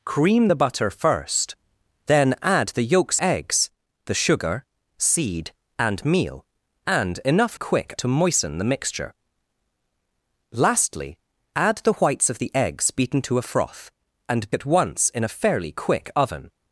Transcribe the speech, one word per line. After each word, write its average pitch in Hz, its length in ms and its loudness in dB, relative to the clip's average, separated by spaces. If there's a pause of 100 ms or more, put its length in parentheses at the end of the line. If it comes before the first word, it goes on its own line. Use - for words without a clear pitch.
Cream 208 460 4
the 175 80 4
butter 123 340 0
first, - 640 -2 (500)
then 139 360 4
add 160 280 0
the 123 140 -2
yolks 165 360 2
eggs, 147 500 0 (380)
the 101 80 -2
sugar, 110 500 0 (320)
seed, 90 540 -2 (280)
and 104 260 0
meal, 123 400 0 (420)
and 101 380 0
enough 190 340 2
quick - 420 -4
to - 100 -4
moisten 127 520 0
the 104 100 0
mixture; - 420 -4 (1400)
lastly, 113 640 0 (400)
add 202 220 0
the - 160 2
whites - 340 2
of 123 100 -4
the 127 160 -4
eggs 98 360 0
beaten 131 320 0
to 123 160 0
a 120 40 -2
froth, - 480 -4 (380)
and 117 240 -2
at - 100 -6
once 139 480 0
in 113 120 -2
a 110 100 -4
fairly 104 380 -2
quick - 440 -2
oven. 80 360 -2 (200)